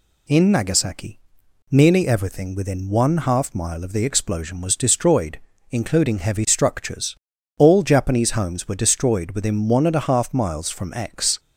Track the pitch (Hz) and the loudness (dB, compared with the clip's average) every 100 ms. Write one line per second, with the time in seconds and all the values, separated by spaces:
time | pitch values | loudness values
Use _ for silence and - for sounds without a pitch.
0 | _ _ - 147 185 185 95 92 95 - | _ _ 0 4 4 2 0 -2 -4 -10
1 | - - _ _ _ _ _ 135 156 185 | -14 -16 _ _ _ _ _ 6 6 6
2 | 147 110 95 - 92 95 95 92 95 107 | 2 0 -2 -6 -8 -6 -6 -6 -2 0
3 | 131 165 135 123 139 92 85 82 90 107 | 2 0 0 -2 -2 -6 -8 -8 -6 -4
4 | 123 - - 85 80 90 92 - 123 - | -2 -4 -4 -6 -6 -8 -4 -2 0 2
5 | 175 143 80 - - _ _ 120 107 156 | 2 2 0 -12 -20 _ _ -6 0 0
6 | 139 104 110 104 110 - 139 - - 87 | 0 -2 -2 -2 0 0 0 -2 -12 -10
7 | - - _ _ _ - 147 196 151 143 | -10 -12 _ _ _ 4 6 6 4 2
8 | - 123 117 117 92 90 - 95 107 - | 4 0 0 -2 -4 -6 -8 -2 0 0
9 | 131 107 82 101 107 107 107 123 160 160 | 0 0 -4 -6 -2 -2 2 2 2 0
10 | - 123 117 135 98 151 165 - 87 120 | 0 0 0 -2 -2 -4 -8 -8 -10 -8
11 | 107 - - - _ | -10 -4 -4 -4 _